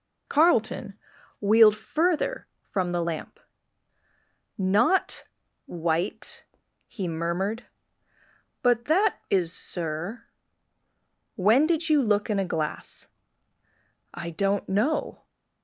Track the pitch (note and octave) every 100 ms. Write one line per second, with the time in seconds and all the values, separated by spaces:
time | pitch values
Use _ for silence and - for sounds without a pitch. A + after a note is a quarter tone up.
0 | _ _ _ - E4+ C4 G#3+ E3 G3 -
1 | _ - - _ G3 A3 G#3+ G#3 - -
2 | F4 D#4+ - - _ _ _ G3+ F3+ F3
3 | E3+ D#3+ - _ _ _ _ _ _ _
4 | _ _ _ _ _ - F#3 G3+ C#4 F#4
5 | - - - _ _ _ - F3 D#3+ D#3+
6 | F#3 _ - - _ _ _ _ _ -
7 | F3+ D#3+ E3+ F3 G3 A3 - _ _ _
8 | _ _ _ _ _ _ B3 A#3 - E4+
9 | G#4+ - _ F#3+ E3 - - F#3 E3 D#3
10 | F3 A#3 _ _ _ _ _ _ _ _
11 | _ _ _ - F#3 B3 D#4 E4 - D4+
12 | A3+ G#3 G#3 G3+ F3+ D#3+ D3+ - - -
13 | - _ _ _ _ _ _ _ _ _
14 | _ - E3+ D#3+ G3 G3+ - F#3+ C4+ B3+
15 | - - _ _ _ _